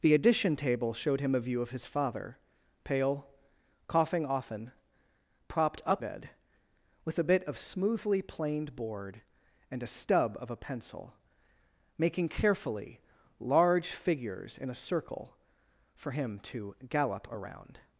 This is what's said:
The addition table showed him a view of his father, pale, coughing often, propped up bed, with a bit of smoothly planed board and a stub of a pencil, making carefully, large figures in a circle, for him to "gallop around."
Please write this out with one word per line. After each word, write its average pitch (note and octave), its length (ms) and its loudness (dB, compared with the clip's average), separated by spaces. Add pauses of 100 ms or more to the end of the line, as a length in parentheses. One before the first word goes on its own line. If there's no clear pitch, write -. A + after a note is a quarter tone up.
The D3+ 140 8
addition F3 400 6
table B2 400 0
showed C#3 260 0
him C3+ 140 2
a B2+ 40 4
view A#2+ 220 0
of A#2+ 80 -2
his B2 160 -6
father, B2 540 -4 (440)
pale, C#3 440 0 (600)
coughing E3 380 2
often, B2+ 460 -2 (760)
propped - 380 0
up F#3+ 180 2
bed, A2 320 -8 (760)
with - 140 -4
a E3 60 2
bit F3+ 200 4
of C#3+ 140 -4
smoothly G3+ 640 0
planed D3+ 520 -4
board G#2+ 460 -8 (500)
and B2+ 120 -6
a A#2 100 -6
stub D3 480 2
of A#2+ 100 -8
a A#2 60 -6
pencil, - 580 -10 (840)
making E3 320 2
carefully, A#2 680 0 (380)
large E3 500 4
figures G#2 680 -4
in C3 140 -6
a B2 40 -6
circle, - 600 -6 (580)
for - 180 -8
him A#2+ 280 -4
to G2+ 340 -8 (140)
"gallop A#2+ 420 -2
around." F#2+ 500 -12 (200)